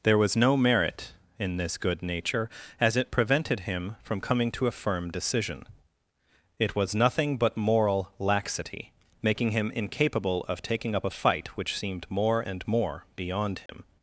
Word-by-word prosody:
There 110 -1 +6
was 105 -2 +4
no 125 +4 +6
merit 125 -9 +3 0.2
in 95 -4 -3
this 85 -2 -2
good 90 -3 -1
nature, 90 +6 -2 0.3
as 115 0 +4
it 130 - +1
prevented 135 -1 +2
him 90 +3 -5
from 110 - -4
coming 120 +3 +1
to 130 - -1
a 120 - +2
firm 90 -6 -3
decision; - - -2 0.9
it 110 -3 0
was 100 0 0
nothing 135 +5 +3
but 115 -4 +2
moral 105 -3 +2
laxity, 100 +1 -2 0.3
making 110 +1 +2
him 110 -1 0
incapable 100 -5 0
of 90 -1 -5
taking 115 -1 -2
up 95 - -1
a - - -1
fight - - +1
which - - -2
seemed 90 -4 -5
more 110 +4 +2
and 95 -5 -6
more 115 -2 -1
beyond 95 +1 -3
him. - - -17
105 Hz, 165 wpm, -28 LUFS, 95-115 Hz, 0.9 s, There